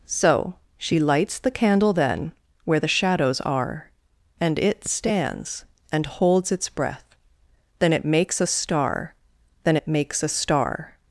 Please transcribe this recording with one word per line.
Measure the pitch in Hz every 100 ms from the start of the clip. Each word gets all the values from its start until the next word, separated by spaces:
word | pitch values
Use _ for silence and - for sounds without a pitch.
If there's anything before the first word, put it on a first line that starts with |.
So | - - 175 143 - - _ _
She | - 165
lights | 151 143 202 -
the | 262
candle | 262 220 202 214
then, | 175 135 87 160 _ _ _
Where | - 156
the | 208
shadows | - 185 180 131 -
are, | - 135 123 156 - _ _ _ _ _
And | 170 151
it | 202 - -
stands, | - 220 208 143 - 160 - - _ _
and | 156 151
holds | - 180 185 185
its | 180 -
breath | - 139 - _ _ _ _ _ _ _ _
Then | 175
it | 156 151
makes | 156 185 -
a | 180
Star, | - - 165 127 - 165 _ _ _ _ _
Then | 170
it | 156 -
makes | 156 143 -
a | 151
Star! | - - 147 120 - - _ _